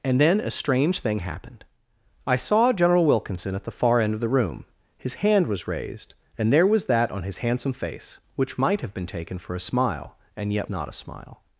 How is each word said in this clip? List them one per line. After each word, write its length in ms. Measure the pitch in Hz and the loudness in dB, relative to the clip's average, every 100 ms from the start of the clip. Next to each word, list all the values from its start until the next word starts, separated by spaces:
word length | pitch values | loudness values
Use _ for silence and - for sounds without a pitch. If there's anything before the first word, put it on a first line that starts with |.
And 160 | 135 127 | 2 4
then 200 | 151 208 | 4 4
a 120 | - | 0
strange 480 | - - 131 156 185 | -4 0 2 2 0
thing 200 | 113 107 | -2 -2
happened. 440 | 87 78 - 120 - _ _ _ _ _ | -4 -8 -12 -18 -20 _ _ _ _ _
I 100 | - | -2
saw 380 | 131 - 208 247 | -2 2 4 4
General 320 | 202 175 175 | 4 4 6
Wilkinson 500 | 160 117 - 92 98 | 4 2 0 -4 -4
at 100 | 95 | -4
the 120 | - - | -6 0
far 220 | 120 120 | 2 4
end 160 | 107 | 2
of 40 | 110 | 0
the 100 | 117 | 0
room; 360 | 131 95 58 - _ _ _ | 2 0 -4 -14 _ _ _
his 180 | 127 | -8
hand 300 | - 208 208 | -2 2 4
was 240 | 139 98 - | 2 -2 -2
raised, 460 | 80 57 52 - - _ - | -4 -4 -10 -14 -20 _ -2
and 120 | 110 | 4
there 160 | 143 190 | 4 4
was 200 | 214 - | 2 2
that 260 | 117 117 | 0 2
on 120 | 95 | -2
his 140 | 92 - | -6 -4
handsome 360 | 117 127 139 | -2 -2 -2
face 440 | 127 85 58 - - _ - | -4 -8 -8 -14 -20 _ -4
which 220 | 135 - | -4 0
might 220 | 135 202 | 0 0
have 140 | 110 | -4
been 120 | 98 90 | -6 -6
taken 320 | 87 82 90 | -6 -8 -10
for 160 | - | -6
a 60 | 90 | -6
smile, 560 | - 123 123 73 - _ _ - | -2 0 0 -2 -10 _ _ -8
and 160 | 104 | -4
yet 160 | 104 - | -2 -4
not 200 | 92 73 | -6 -6
a 40 | |
smile. 480 | - - 52 - - _ | -8 -10 -14 -14 -20 _